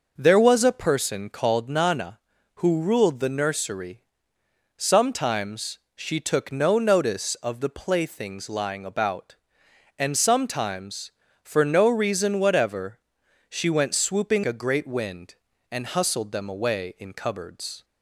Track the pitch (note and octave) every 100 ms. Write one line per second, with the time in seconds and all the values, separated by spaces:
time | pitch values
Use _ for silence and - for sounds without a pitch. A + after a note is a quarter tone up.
0 | _ - C#3+ G3 A#3 B3 B3 B3 E3+ C#3
1 | - G2+ G#2 - A#2+ A2+ A#2+ D3 F3 D3+
2 | F2+ G#2 _ _ _ - F3 D#3+ E3 A#3+
3 | G3+ B2+ C3 C3+ D3 D3 - F#2+ F2+ F#2
4 | _ _ _ _ _ _ _ _ - F#3+
5 | B3+ B3+ C3 A2 G2+ A2 - - _ -
6 | - D#3+ - D3 - C3+ D3+ A3 A3 F#3
7 | C3 G2 - - A#2+ A#2+ C3+ - - F3+
8 | D#3+ - G#2 G2 - G#2 G2+ G2 F#2+ A2+
9 | G#2 F#2 _ _ _ _ _ _ _ -
10 | C#3 C#3+ - B3 - D3 G#2+ F#2+ G2 -
11 | - _ _ _ - D3+ D3 E3 A3 A#3
12 | G3+ F#3+ G3+ G3+ G3 F3+ A2 G2 F#2+ -
13 | _ _ _ _ _ - E3+ D#3 C#3 -
14 | - G3 G#3 G#3+ E3 A#2 B2+ C#3 C#3 B2
15 | G#2+ F2+ F2 - _ _ _ B2 A#2+ F3+
16 | F3 B2+ G#2 G2+ G2+ G2 A#2+ G#2 F#2 -
17 | G2 - A#2+ G2 F2 F2+ - - _ _